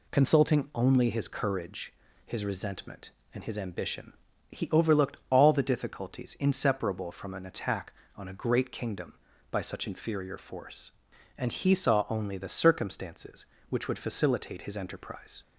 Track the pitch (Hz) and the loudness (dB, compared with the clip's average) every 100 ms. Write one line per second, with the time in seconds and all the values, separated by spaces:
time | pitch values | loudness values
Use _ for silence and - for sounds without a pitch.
0 | _ - 135 151 151 151 - 113 127 131 | _ 2 6 6 6 4 2 2 4 4
1 | 120 110 - - 101 95 87 - - _ | 4 0 -4 -4 -2 -2 -6 -12 -14 _
2 | _ _ - 113 101 95 104 95 - - | _ _ -8 -4 -2 -2 -4 -6 -12 -14
3 | - _ _ 107 - 104 95 90 92 - | -16 _ _ -10 -6 -6 -6 -4 -4 -6
4 | - - _ _ _ - - 160 160 147 | -12 -20 _ _ _ -6 2 4 6 4
5 | 139 - _ 131 147 143 131 123 - - | 4 -2 _ 6 8 6 0 -2 -2 -8
6 | 95 - - - 143 135 143 131 107 90 | -10 -10 -12 -2 0 2 2 2 -2 -2
7 | 87 - 98 95 92 - - 107 - _ | -8 -8 -10 -8 -8 -6 -4 -4 -6 _
8 | _ - 92 95 117 123 131 - 117 98 | _ -12 -12 -6 2 2 0 -6 -6 -6
9 | 85 _ _ _ _ 107 - - 113 92 | -10 _ _ _ _ -4 -2 -6 -6 -6
10 | - 101 92 92 - 92 - - - _ | -4 -4 -6 -10 -10 -12 -12 -12 -14 _
11 | _ _ _ - 123 - 185 185 - 107 | _ _ _ -6 -4 0 2 4 4 2
12 | - 110 104 98 95 - 165 160 98 - | 2 -2 -4 -6 -4 4 4 4 -4 -6
13 | 87 - - - - _ _ 127 - 110 | -10 -10 -12 -12 -14 _ _ -4 -4 -4
14 | 113 - 143 120 - 92 - 101 92 - | -2 2 2 0 -4 -8 -8 -6 -8 -10
15 | - - - - _ | -12 -14 -10 -12 _